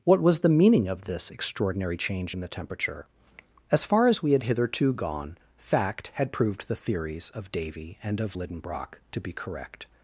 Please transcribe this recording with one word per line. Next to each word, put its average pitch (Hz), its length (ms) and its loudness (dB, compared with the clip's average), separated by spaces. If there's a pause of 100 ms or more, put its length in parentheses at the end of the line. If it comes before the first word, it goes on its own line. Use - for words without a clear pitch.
What 180 160 6
was 165 200 4
the 170 100 4
meaning 160 380 6
of 92 180 -6
this 90 260 -4
extraordinary 95 680 -2
change 92 360 -4
in 92 80 -6
the 90 80 -6
temperature? 82 600 -8 (640)
As 147 120 4
far 226 220 4
as 233 160 4
we 147 120 4
had 131 100 4
hitherto 120 500 2
gone, 76 460 -6 (180)
fact - 560 -2
had 135 180 -2
proved 107 360 -2
the 113 80 -2
theories 82 560 -4
of 101 180 -12
Davy 80 540 -8
and 104 160 -2
of 107 160 -4
Lidenbrock 85 680 -8 (140)
to 101 80 -4
be 87 100 -8
correct. - 560 -12 (160)